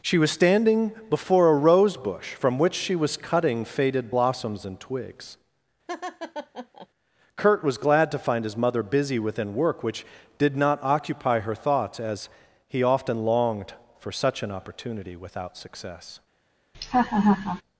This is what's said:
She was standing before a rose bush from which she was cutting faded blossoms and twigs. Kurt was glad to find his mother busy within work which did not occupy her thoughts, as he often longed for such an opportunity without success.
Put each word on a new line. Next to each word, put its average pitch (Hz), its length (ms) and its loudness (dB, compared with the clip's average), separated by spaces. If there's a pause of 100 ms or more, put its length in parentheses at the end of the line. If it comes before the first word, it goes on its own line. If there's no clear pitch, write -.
She - 160 0
was 156 140 4
standing 220 640 4 (160)
before 175 400 4
a 151 80 6
rose 170 400 6
bush 92 380 -8
from 127 260 0
which 180 160 2
she - 200 -4
was 151 220 0
cutting 131 480 0
faded 131 460 -2
blossoms 120 560 -2
and 95 140 -10
twigs. - 580 -12 (2000)
Kurt 208 280 2
was 131 140 0
glad 147 340 4
to - 60 -4
find 117 260 -2
his 107 120 -6
mother 120 260 0
busy 135 380 0
within 107 340 -4
work 147 300 -2
which 113 200 -6 (340)
did 143 180 0
not 143 260 2
occupy 135 580 0
her 107 140 -4
thoughts, 123 460 -2
as 110 280 -6 (400)
he 127 140 -2
often 123 420 0
longed 113 500 0 (260)
for 104 100 -10
such - 320 -2
an 104 80 -6
opportunity 98 680 -12
without 90 400 -12
success. - 640 -16 (1600)